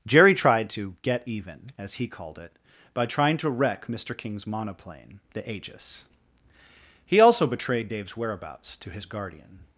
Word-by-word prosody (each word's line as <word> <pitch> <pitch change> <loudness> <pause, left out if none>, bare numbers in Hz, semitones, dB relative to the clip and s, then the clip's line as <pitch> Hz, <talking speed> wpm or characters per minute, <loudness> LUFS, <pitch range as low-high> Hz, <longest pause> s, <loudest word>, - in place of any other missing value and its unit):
Jerry 160 - +10
tried 110 - +3
to 100 -4 -7
"get 125 -1 -1
even," 105 +1 -10
as 100 0 -9
he 120 - -5
called 80 -7 -15
it, 85 0 -19 0.4
by 120 - 0
trying 145 +6 +2
to 155 0 -2
wreck 135 +1 -1
Mister 120 +1 -6
King's 105 -3 -10
monoplane, 105 -5 -10
the - - -9
Aegis. - - -10 1.0
He 190 - +4
also 235 +1 +9
betrayed 120 -3 -3
Dave's 105 -3 -8
whereabouts 110 -4 -8
to - - -14
his 105 +2 -10
guardian. 95 -3 -12
110 Hz, 160 wpm, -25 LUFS, 100-125 Hz, 1.0 s, Jerry